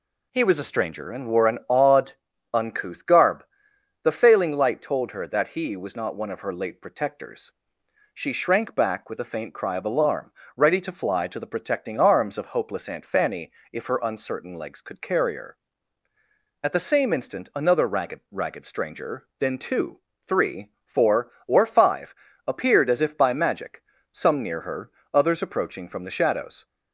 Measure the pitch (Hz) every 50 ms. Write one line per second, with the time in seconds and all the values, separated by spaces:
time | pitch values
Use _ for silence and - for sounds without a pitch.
0 | _ _ _ _ _ _ _ 254 247 190 175 147 135 - - 127 95 82 76 76
1 | 71 85 110 131 135 113 113 117 113 113 113 117 - - 123 127 135 139 135 135
2 | 131 - - _ _ _ _ _ _ _ - 113 113 113 104 - - 92 87 -
3 | _ - 170 170 143 104 85 - - _ _ _ _ _ _ _ _ _ _ _
4 | _ 160 156 - - 240 220 202 180 160 147 143 139 127 104 - - - 143 131
5 | 123 113 - 101 87 78 - 104 95 - - 165 165 131 101 92 92 98 - 120
6 | 110 104 - 98 107 101 92 - - 101 90 90 95 90 80 _ - 90 _ -
7 | 147 143 _ _ - 55 53 - - - _ _ _ _ _ _ _ _ _ _
8 | _ _ _ - - - - - - - 254 214 226 - _ - 117 98 90 98
9 | _ - 110 - 120 - - 110 113 - _ - - 98 92 92 92 107 113 143
10 | 151 151 104 76 - _ _ - - - _ - 139 156 175 190 180 - - -
11 | - 107 95 90 87 - - 117 107 - - 110 - - 120 - _ 120 107 117
12 | 160 202 185 135 113 101 - 110 98 - - 123 110 - 101 90 - - 90 80
13 | - - - 180 175 131 101 87 80 _ _ _ _ _ - 117 - - 123 127
14 | - 113 110 107 - - 110 - 80 90 90 80 78 71 71 - _ - - _
15 | - - 185 165 135 98 78 65 50 - - _ _ _ _ _ _ _ _ _
16 | _ _ _ _ _ _ _ _ _ _ _ _ - 147 - 175 - - 294 285
17 | 277 233 175 135 - - - 92 90 - _ 143 147 170 180 156 135 107 95 95
18 | 87 - 80 76 _ _ 101 95 87 78 - 76 - - - - 92 78 78 76
19 | 67 76 113 131 _ _ _ _ 135 135 131 127 - - 262 233 104 - - _
20 | _ _ _ _ _ - 190 190 135 78 65 95 104 _ _ _ _ _ _ 139
21 | 120 107 104 117 123 _ _ _ _ - 123 170 226 220 - - 208 131 78 69
22 | 71 - - _ _ _ _ _ _ - 135 - - 262 233 180 135 117 123 113
23 | 151 151 - - 139 127 123 143 170 143 104 - - - - - _ _ _ _
24 | _ _ - - - 175 151 139 117 90 82 82 - 90 76 82 110 _ _ _
25 | _ _ - 143 143 165 170 - 190 - - 117 90 - - 98 90 87 - 95
26 | 90 90 - - 170 151 120 78 - - - - - _ _ _ _ _